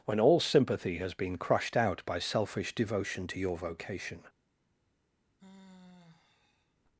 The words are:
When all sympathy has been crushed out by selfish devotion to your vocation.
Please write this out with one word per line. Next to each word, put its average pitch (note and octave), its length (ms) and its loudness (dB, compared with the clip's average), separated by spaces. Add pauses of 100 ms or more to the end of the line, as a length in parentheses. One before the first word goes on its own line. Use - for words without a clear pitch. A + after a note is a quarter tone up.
When G#2+ 140 0
all D3 200 8
sympathy G#2+ 580 2
has F2+ 160 -4
been F#2 240 -4
crushed - 400 0
out G#2 300 2
by F2+ 100 -4
selfish G2+ 560 -2
devotion G2+ 540 -4
to - 120 -8
your F#2 180 -2
vocation. E2+ 680 -10 (2750)